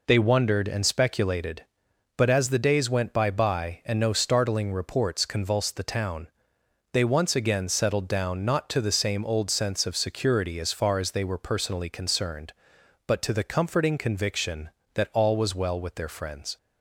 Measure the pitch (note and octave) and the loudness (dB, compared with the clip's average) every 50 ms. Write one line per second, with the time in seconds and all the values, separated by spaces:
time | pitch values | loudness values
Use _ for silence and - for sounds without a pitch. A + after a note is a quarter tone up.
0 | _ - B2 A#2+ G#2+ A2 B2 C3 B2+ G#2+ G#2 G2+ G2+ G2+ G#2 G#2 G2+ - - - | _ 6 6 6 8 6 4 4 4 4 2 2 0 0 -2 0 0 0 2 2
1 | B2+ B2 - - G#2 F#2 F2+ F2 E2 E2 E2 - - _ _ _ _ _ _ _ | 2 2 2 0 0 0 0 -2 -4 -6 -8 -10 -14 _ _ _ _ _ _ _
2 | _ _ _ - B2+ A#2 B2+ C#3 C3 B2 C3+ B2 A#2+ C#3+ D3 D3 C3 A#2+ B2+ A#2+ | _ _ _ 2 4 4 4 2 2 2 0 2 2 4 2 2 2 2 0 0
3 | A#2 G2+ _ A2+ A2 G#2 G2 G2+ A2 G#2 F#2 F2 E2+ E2+ E2+ - _ - A2+ G#2+ | 0 0 _ 2 2 2 2 2 2 2 2 0 -4 -6 -8 -8 _ -4 0 0
4 | A2+ A2+ G#2 - - - B2+ B2 B2 A#2 A2 A2 G#2 G2+ F#2+ F#2 F#2 - - C3+ | 2 2 0 0 0 2 2 2 2 2 0 0 -2 -2 -2 -4 -6 -2 -2 0
5 | A#2 F2+ - - - - - A2 G2 F#2 G#2+ G#2 - - - - F#2 - - A#2+ | 0 0 0 -4 -4 -2 -2 -4 0 0 0 0 0 -4 -6 -6 -8 -4 -4 -4
6 | A2 G2 E2+ D#2 F2 - _ _ _ _ _ _ _ _ _ _ _ _ - B2 | -4 -4 -6 -8 -10 -14 _ _ _ _ _ _ _ _ _ _ _ _ 0 0
7 | B2 A#2 B2+ D#3 F3+ E3+ - C3+ A2 A2 G#2 G2 F#2+ F2+ - - A2+ G#2 G2 G#2 | 2 4 2 2 2 0 -2 0 0 0 0 0 0 -2 0 0 0 2 0 0
8 | F#2+ F#2 G2+ G2 F#2+ F2+ F2+ F#2 F#2+ A#2 C3+ D3+ - - - C#3 A2 G#2 G2 - | -2 -2 -2 -2 0 -2 -2 -2 0 0 0 -2 -2 -2 -4 -2 0 0 0 0
9 | - G#2+ G2+ G2+ A2 A2+ A2+ A2 G#2+ G2+ - - A2 G2+ F#2+ - - G2 F2 - | 0 0 -2 -2 -2 0 0 0 0 0 -2 -2 -2 -2 -2 -2 -4 -2 -2 -4
10 | - G2 - - - C3+ B2+ G#2+ F2+ E2+ E2+ E2+ E2 - - - A2 G#2 G2 F#2+ | -4 -4 -6 -2 0 2 2 2 0 -2 -4 -4 -4 -4 -2 0 2 2 2 2
11 | F#2 - - G2+ G2 F#2 F#2 F2 - - A2 G2+ - - G2 F2 F2 E2+ - - | 0 -2 -2 -2 -2 -2 -4 -6 -4 -4 -4 -4 -2 -4 -4 -4 -4 -6 -8 -6
12 | F#2 F2+ - - G2+ F2 D#2 D2+ D#2 - - _ _ _ _ _ _ _ _ _ | -2 -2 0 0 -2 -4 -6 -10 -12 -16 -18 _ _ _ _ _ _ _ _ _
13 | _ - A2+ G2 - - A2 G#2+ G2+ - - D#3+ E3+ E3+ - F3+ D#3 D#3 D#3 C#3+ | _ -2 -2 0 0 -2 -2 -2 -2 0 0 -2 -2 2 0 0 2 2 0 0
14 | - B2 G#2+ F2+ G#2 G2+ - - - F2+ E2 D#2 D#2 D#2+ _ _ _ _ _ - | -2 -2 -2 0 -2 -2 -2 -4 -4 -4 -6 -8 -10 -14 _ _ _ _ _ -4
15 | G#2 - _ A2+ G#2+ G#2+ A2 A2 A2 G2+ F#2 F#2 F#2 F2+ F2+ F2+ F2 F2 _ - | -4 0 _ 2 4 4 4 2 0 -2 0 -2 -2 -2 -2 -4 -6 -8 _ -8
16 | E2 D#2 - - E2 D#2 D2 C#2+ D2+ - - _ _ _ _ _ | -8 -8 -8 -10 -10 -10 -10 -10 -12 -12 -12 _ _ _ _ _